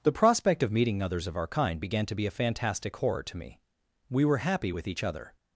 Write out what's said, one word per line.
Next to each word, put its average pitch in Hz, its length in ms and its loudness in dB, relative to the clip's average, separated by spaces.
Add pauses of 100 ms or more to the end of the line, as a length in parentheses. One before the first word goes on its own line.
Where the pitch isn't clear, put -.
The 151 80 6
prospect 214 520 4
of 104 80 0
meeting 110 320 2
others 90 240 -2
of 80 80 -6
our 85 100 -2
kind 85 340 -2
began 104 280 -2
to 104 80 -4
be 104 120 -2
a 98 60 -2
fantastic 113 640 -4
horror 95 280 -2
to - 140 -10
me. - 220 -12 (500)
We 127 140 2
were 147 160 4
happy 151 320 -2
with 87 180 -4
each 92 160 -4
other. 85 300 -6 (240)